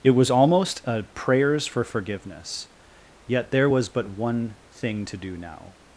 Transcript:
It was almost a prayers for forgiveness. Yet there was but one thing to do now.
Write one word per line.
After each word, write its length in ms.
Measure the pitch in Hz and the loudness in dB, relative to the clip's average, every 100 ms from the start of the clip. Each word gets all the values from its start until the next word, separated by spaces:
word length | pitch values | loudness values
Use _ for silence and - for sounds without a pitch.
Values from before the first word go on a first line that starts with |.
It 80 | 131 | 6
was 200 | 127 127 | 6 4
almost 500 | 127 143 180 190 - | 6 6 4 0 -6
a 180 | - 113 101 | -4 -4 -6
prayers 540 | - - 131 143 151 - | -8 0 2 2 0 -2
for 160 | 123 | -4
forgiveness. 840 | 117 113 98 101 101 78 87 - - - - - - - - | -2 -4 -6 -10 -10 -16 -14 -14 -14 -20 -20 -20 -20 -20 -4
Yet 240 | 123 113 | -4 0
there 180 | 135 139 | 2 4
was 220 | 131 120 | 4 0
but 200 | 123 113 | -4 -6
one 460 | 98 117 120 117 104 - | -4 -2 -2 -4 -10 -20
thing 300 | - 120 107 101 | -8 -6 -4 -6
to 120 | 98 | -10
do 180 | 95 87 | -10 -12
now. 380 | 85 78 87 - - | -14 -16 -20 -20 -20